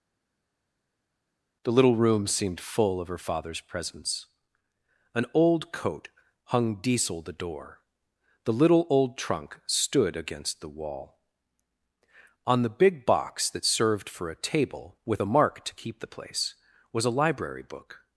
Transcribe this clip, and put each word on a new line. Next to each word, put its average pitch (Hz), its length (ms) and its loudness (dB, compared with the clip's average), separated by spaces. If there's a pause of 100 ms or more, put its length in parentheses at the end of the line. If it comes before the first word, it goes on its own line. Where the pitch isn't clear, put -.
(1600)
The 120 80 0
little 123 260 8
room 110 280 4
seemed 95 340 -2
full 95 420 0
of 87 80 -8
her 87 80 -6
father's 82 420 -6
presence. - 680 -10 (840)
An 120 200 0
old 165 400 2
coat - 360 -6 (360)
hung 113 360 0
diesel 101 420 -2
the 87 100 -12
door. 76 480 -12 (640)
The 117 80 0
little 165 360 6
old 135 280 2
trunk - 480 -6
stood 92 500 0
against 73 460 -8
the 80 80 -12
wall. 73 500 -12 (1300)
On 123 160 4
the 120 80 0
big 165 380 2
box - 440 2
that - 160 -8
served 110 440 0
for 85 200 -10
a 80 60 -10
table, 90 720 -4
with 110 180 -2
a 101 60 0
mark 123 380 2
to - 100 -10
keep - 260 -12
the - 60 -10
place, - 480 -8 (380)
was 113 120 -2
a 123 60 2
library 117 520 -2
book. - 400 -18 (140)